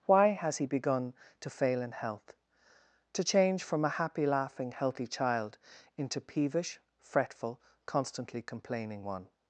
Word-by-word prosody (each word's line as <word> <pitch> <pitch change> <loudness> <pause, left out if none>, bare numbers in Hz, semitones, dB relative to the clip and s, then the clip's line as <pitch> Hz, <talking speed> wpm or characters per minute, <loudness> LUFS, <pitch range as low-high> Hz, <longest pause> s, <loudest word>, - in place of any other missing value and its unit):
Why 195 +2 +10
has 165 -7 0
he 145 - 0
begun 130 -2 0 0.3
to - - -7
fail 125 -2 +2
in 120 -1 -5
health? 110 -2 -7 0.8
to 190 - +1
change 190 0 +5
from 160 -3 0
a 150 - +4
happy, 160 -1 0
laughing, 135 -2 0
healthy 130 -2 -2
child 120 -5 0 0.4
into 140 -4 -3
peevish, 155 +3 -1 0.2
fretful, 115 +4 -1 0.3
constantly 130 -4 -2
complaining 110 -3 -7
one? 95 -2 -7
135 Hz, 140 wpm, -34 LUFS, 120-155 Hz, 0.8 s, Why